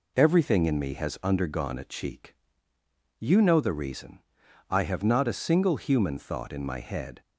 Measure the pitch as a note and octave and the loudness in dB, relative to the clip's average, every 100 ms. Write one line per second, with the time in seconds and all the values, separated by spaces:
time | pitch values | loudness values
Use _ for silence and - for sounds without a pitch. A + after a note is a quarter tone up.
0 | _ - D3+ F3 D3 G2 E2 D2 C#2 C#2 | _ 2 4 4 4 2 2 0 -2 -4
1 | D2 - F#2+ F#2+ F2 D#2+ C#2 C2 C2+ - | -6 -4 -2 0 0 -4 -4 -6 -10 -8
2 | C#2 A#1 - _ _ _ _ _ _ _ | -8 -8 -20 _ _ _ _ _ _ _
3 | _ _ A2+ G3+ G3 E3 A2+ D2+ C#2 C2 | _ _ 2 4 6 4 2 -2 -4 -6
4 | - - _ _ _ - _ F#2+ E2 F2+ | -14 -20 _ _ _ -20 _ -2 0 0
5 | G#2+ A#2+ C3+ - - E3+ F#3+ C#3 - C3 | 2 2 0 -4 0 2 2 -2 0 0
6 | F#2 C2+ - C2+ A1 C#2+ C#2 B1+ - F#2 | 0 -4 -6 -8 -6 -6 -6 -8 -8 -8
7 | C2+ B1+ _ | -8 -14 _